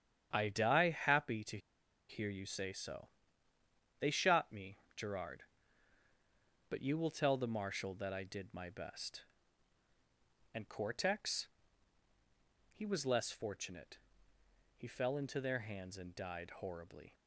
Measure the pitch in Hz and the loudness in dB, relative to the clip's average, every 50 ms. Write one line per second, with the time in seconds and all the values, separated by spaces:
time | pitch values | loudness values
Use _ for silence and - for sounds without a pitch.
0 | _ _ _ _ _ _ - 107 107 104 104 - 107 113 135 160 175 170 151 - | _ _ _ _ _ _ 2 2 2 2 4 4 6 8 8 8 8 6 2 2
1 | - 147 143 147 - - 117 107 107 - - 101 - _ _ _ _ _ _ _ | 4 6 6 6 4 2 -2 -2 -2 -6 -8 -10 -10 _ _ _ _ _ _ _
2 | _ - - - 107 104 101 95 98 - - - 95 95 95 - - - 67 - | _ -12 -4 -2 -2 -2 -2 -4 -6 -6 -4 -4 -4 -4 -4 -6 -6 -6 -8 -8
3 | 50 - _ _ _ _ _ _ _ _ _ _ _ _ _ _ _ _ _ _ | -10 -14 _ _ _ _ _ _ _ _ _ _ _ _ _ _ _ _ _ _
4 | 143 151 147 - - 185 175 160 - - 113 101 95 98 104 - - _ _ - | 0 0 2 2 4 6 6 6 4 2 -8 -8 -8 -10 -12 -16 -20 _ _ -6
5 | 113 104 101 92 87 78 67 - - _ _ _ _ _ _ _ _ _ - _ | -4 -2 -2 -2 -2 -4 -8 -12 -16 _ _ _ _ _ _ _ _ _ -20 _
6 | _ _ _ _ _ _ _ _ _ _ _ _ _ _ 117 113 120 135 147 160 | _ _ _ _ _ _ _ _ _ _ _ _ _ _ -6 -2 0 0 0 2
7 | 165 160 - - 151 139 139 131 127 117 113 107 98 98 - - - 98 95 - | 0 0 0 4 4 4 4 4 2 0 0 0 0 -2 -2 -2 -4 -4 -4 -2
8 | 98 95 95 95 98 95 - 101 95 104 - 90 90 87 87 - 82 - - - | -4 -2 -2 -4 -6 -4 -6 -6 -6 -6 -8 -8 -8 -8 -6 -8 -8 -8 -8 -8
9 | - - - - - _ _ _ _ _ _ _ _ _ _ _ _ _ _ _ | -10 -8 -10 -12 -18 _ _ _ _ _ _ _ _ _ _ _ _ _ _ _
10 | _ _ _ _ _ _ _ _ - _ - 117 104 - - - 104 107 120 - | _ _ _ _ _ _ _ _ -20 _ -6 -6 -6 -6 -4 -4 -2 -2 -2 2
11 | - 185 208 208 - - - - - - _ _ _ _ _ _ _ _ _ _ | 2 2 2 2 -2 -4 -4 -4 -6 -8 _ _ _ _ _ _ _ _ _ _
12 | _ _ _ _ _ _ _ _ _ _ _ _ _ - - - 214 208 202 160 | _ _ _ _ _ _ _ _ _ _ _ _ _ -20 -8 -6 -2 0 0 0
13 | 139 131 123 117 - - - - 120 104 95 - - - 90 82 64 _ - - | 4 4 4 4 4 0 -4 -4 -4 -4 -2 -4 -6 -8 -8 -12 -12 _ -18 -20
14 | - _ - - - - - - - - - - _ _ _ _ - 123 - - | -20 _ -20 -20 -20 -20 -20 -20 -20 -20 -20 -20 _ _ _ _ -12 -10 -2 0
15 | 127 127 143 147 139 131 - 139 131 131 131 123 107 107 101 95 92 92 90 95 | 2 2 2 0 -2 -2 -2 -2 0 2 0 0 0 -4 -6 -6 -6 -8 -8 -8
16 | 90 90 87 - 95 90 87 85 87 87 - - - 95 87 85 85 85 - 76 | -8 -8 -6 -6 -4 -4 -4 -6 -6 -8 -8 -6 -6 -6 -6 -6 -10 -12 -14 -14
17 | 76 - - _ _ | -14 -16 -20 _ _